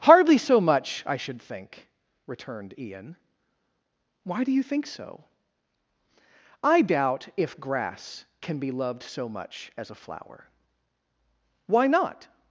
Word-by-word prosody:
"Hardly 330 -1 +9
so 250 -1 +4
much, 155 -8 0
I 145 - -2
should 130 -2 -9
think!" 95 - -16 0.4
returned 100 -3 -13
Ian. 115 - -14 1.1
"Why 195 +6 -3
do 270 - -2
you 270 0 +2
think 285 +2 -4
so?" - - -14 1.4
"I 325 +4 +6
doubt 140 - -1
if - - -3
grass - - -7 0.2
can 160 - -7
be 135 -1 -5
loved 125 -1 -6
so 120 - -9
much 110 - -13
as - - -12
a - - -16
flower." - - -17 1.2
"Why 230 +6 +4
not?" 335 +7 0
170 Hz, 130 wpm, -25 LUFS, -, 1.4 s, Hardly